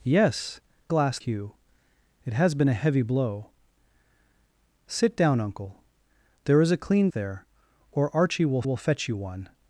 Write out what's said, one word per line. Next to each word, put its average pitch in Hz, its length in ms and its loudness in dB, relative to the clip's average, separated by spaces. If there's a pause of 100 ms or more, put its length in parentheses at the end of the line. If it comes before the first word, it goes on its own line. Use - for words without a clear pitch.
"Yes," 160 580 0 (260)
glass 147 320 0
Hugh, 104 360 -6 (720)
"it 117 80 -6
has 156 220 2
been 143 120 4
a 113 140 0
heavy 135 220 2
blow. 113 480 -4 (1400)
Sit - 280 0
down, 143 240 4
uncle. 101 440 -8 (640)
There 147 140 6
is 165 120 2
a 170 60 2
clean 196 300 2
there; 98 380 -6 (460)
or 143 220 -2
Archie 170 320 2
will 131 160 0
will 131 160 -2
fetch - 300 -2
you 110 120 -4
one." 95 320 -10 (200)